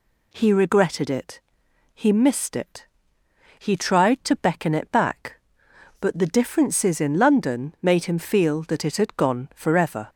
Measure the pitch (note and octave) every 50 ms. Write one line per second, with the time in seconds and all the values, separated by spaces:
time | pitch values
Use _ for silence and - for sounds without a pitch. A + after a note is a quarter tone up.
0 | _ _ _ _ _ _ _ - A#3 G#3+ G3+ G3 G3 F3+ - G3+ F#3+ E3 - -
1 | D3+ D3+ C#3 - - - - - _ _ _ _ _ _ _ _ _ _ _ -
2 | - G#3+ G3+ G#3+ B3 C#4+ A#3 - - - - B2 - _ _ - - _ _ _
3 | _ _ _ _ _ _ _ _ _ _ _ _ - - G3 - - - G3+ F3
4 | F3+ G#3+ C4 - _ - C#4 - - F3+ E3 _ - E3+ D#3 D#3 - _ - -
5 | D#3+ A#2 - _ _ - - _ _ _ _ _ _ _ _ - - - _ _
6 | - F#3 - E3 F#3 E3 - A#3+ A#3+ - - E4 D4 G#3 - - - F#3+ D#3+ -
7 | D#3 C#3+ D3 F3 A#3 D4 D4 B3 - C#3+ A#2+ A#2+ C3 D3+ _ _ - F3+ F3+ E3+
8 | - - F3 E3 - - - G3+ F3 D#3 D3+ D#3 D#3 - D#3+ D3+ - D3+ - -
9 | - - _ - D3+ C3+ B2 B2 C3 - _ - - D#3+ D#3 F3+ E3+ - - A2+
10 | G#2+ - _